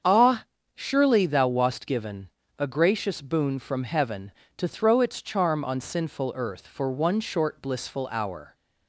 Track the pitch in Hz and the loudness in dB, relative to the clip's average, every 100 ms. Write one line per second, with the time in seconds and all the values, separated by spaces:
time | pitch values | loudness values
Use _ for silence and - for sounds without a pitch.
0 | 185 208 247 233 - _ _ - - 277 | 4 6 6 4 -6 _ _ -14 -2 2
1 | 285 226 175 139 131 123 127 - - 127 | 6 4 4 2 2 2 0 0 -4 -4
2 | 107 101 95 _ _ _ 143 139 175 214 | -2 -10 -12 _ _ _ -4 2 2 2
3 | 208 - 139 160 143 135 - 131 123 160 | -4 -6 -2 0 0 -2 -4 -6 -2 -2
4 | 123 101 98 _ _ - 175 - 220 247 | -2 -4 -10 _ _ -6 -6 0 2 4
5 | 240 - - 202 175 156 131 131 - 170 | 0 -4 -6 0 0 0 -2 -6 -4 -4
6 | 160 - 131 131 117 92 - - 135 131 | -4 -4 -6 -4 -6 -6 -16 -6 -4 0
7 | 165 214 - 175 156 - 135 127 - 139 | 0 -2 -2 -2 -2 -4 -6 -6 -6 -8
8 | 131 117 104 85 71 _ _ _ | -6 -4 -4 -8 -16 _ _ _